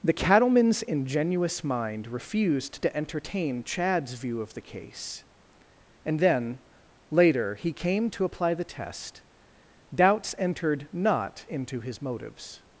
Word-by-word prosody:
The 165 - +4
cattleman's 230 +4 +6
ingenuous 165 +2 -1
mind 115 -6 -3
refused 140 - -2
to - - 0
entertain 150 -3 -4
Chad's 175 -7 -1
view 120 -2 -5
of 110 0 -10
the - - -9
case, - - -11 0.8
and 155 0 -1
then, 125 -9 +3 0.5
later, 155 -11 +5
he 135 +11 -4
came 190 +8 0
to 190 - -1
apply 170 -1 0
the 175 - -4
test, - - -10 0.7
doubts 195 +3 +5
entered 160 -6 -1
not 195 +4 0
into 130 -5 -6
his 120 -2 -9
motives. 125 -5 -9
155 Hz, 125 wpm, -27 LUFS, 125-180 Hz, 0.8 s, cattleman's